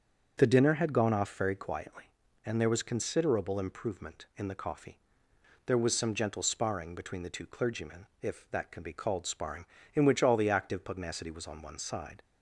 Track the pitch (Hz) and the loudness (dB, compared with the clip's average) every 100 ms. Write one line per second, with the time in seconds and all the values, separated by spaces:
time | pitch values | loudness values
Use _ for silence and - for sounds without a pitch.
0 | _ _ _ - 127 127 143 147 165 127 | _ _ _ 4 6 8 6 2 0 2
1 | 113 107 101 - 95 98 - 78 - - | 4 2 -2 -2 -2 -2 -6 -8 -8 -18
2 | - _ _ _ - 113 113 113 - 117 | -20 _ _ _ -4 2 2 2 -2 -4
3 | - 165 165 110 95 98 95 - 120 98 | 0 0 2 2 0 -2 -4 -4 -6 -6
4 | 80 - - - 101 98 87 76 - - | -12 -14 -20 -6 -6 -4 -6 -6 -12 -20
5 | _ _ _ _ _ _ - 127 117 - | _ _ _ _ _ _ 0 4 4 2
6 | 117 104 107 95 - - 110 98 82 87 | 0 0 -2 0 -4 0 0 -2 -6 -10
7 | - 92 87 - 82 - 123 117 78 87 | -8 -8 -8 -10 -12 -2 -2 -2 -10 -14
8 | 104 _ 110 - _ 92 - - 85 - | -20 _ -8 -8 _ -6 -6 -10 -12 -4
9 | 113 92 - - 80 73 85 - - - | -2 -2 -4 -6 -8 -8 -14 -20 -6 4
10 | 143 123 135 113 104 98 - 98 - 92 | 4 6 6 6 4 2 0 -6 -6 -6
11 | 85 - 82 80 80 78 76 - - 98 | -6 -8 -10 -10 -12 -12 -12 -12 -8 -8
12 | 78 92 _ _ | -8 -16 _ _